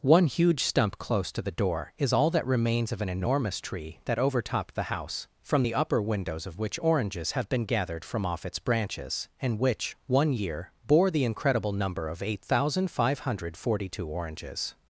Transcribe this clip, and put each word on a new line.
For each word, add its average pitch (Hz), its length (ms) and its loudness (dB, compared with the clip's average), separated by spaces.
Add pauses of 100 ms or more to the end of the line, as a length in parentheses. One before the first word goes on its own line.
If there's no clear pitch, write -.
One 165 220 8
huge 165 380 2
stump 107 340 2
close 104 340 -2
to - 120 -4
the 92 140 -4
door 85 420 0
is 135 120 0
all 131 200 4
that 147 220 0
remains 117 380 2
of 101 120 -2
an 95 60 0
enormous 107 520 0
tree 80 440 -8
that 120 120 0
overtopped 123 560 0
the - 160 -4
house, 85 400 -6 (140)
from 139 200 2
the 117 140 2
upper 131 260 0
windows 98 460 -2
of 87 140 -10
which 107 240 -2
oranges 107 480 0
have 123 180 -2
been 120 160 0
gathered 90 380 -2
from 107 200 -2
off 87 220 -2
its - 140 -6
branches, - 680 -2 (140)
and 120 160 -2
which, 120 380 -2 (100)
one 143 260 2
year, 90 380 -4 (160)
bore 175 240 6
the 151 140 0
incredible 113 480 0
number 92 380 -2
of 85 120 -6
eight 104 200 -4
thousand 147 500 0
five 131 340 0
hundred 87 320 -4
forty 98 300 0
two 90 180 -6
oranges. 78 680 -6 (160)